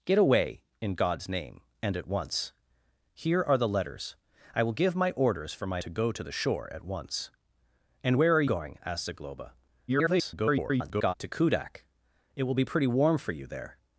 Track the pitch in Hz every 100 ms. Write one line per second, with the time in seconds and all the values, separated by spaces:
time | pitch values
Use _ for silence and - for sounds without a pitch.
0 | - 196 170 117 76 55 _ _ 104 90
1 | 90 82 - 92 67 50 _ _ 107 87
2 | 73 95 71 - - _ _ _ _ _
3 | _ - 165 180 165 131 113 101 78 -
4 | - - _ _ - 113 117 110 185 175
5 | 180 - 131 87 76 - 95 90 87 82
6 | - - 78 - 139 87 50 78 85 92
7 | - - - _ _ _ _ _ _ _
8 | 131 123 165 160 143 92 76 - 90 87
9 | - 85 71 71 64 - _ _ - 135
10 | 160 180 - 110 110 143 - 135 76 104
11 | 104 90 - - 165 90 64 - _ _
12 | _ _ _ - 127 131 131 165 135 123
13 | 151 160 - 78 65 67 60 - _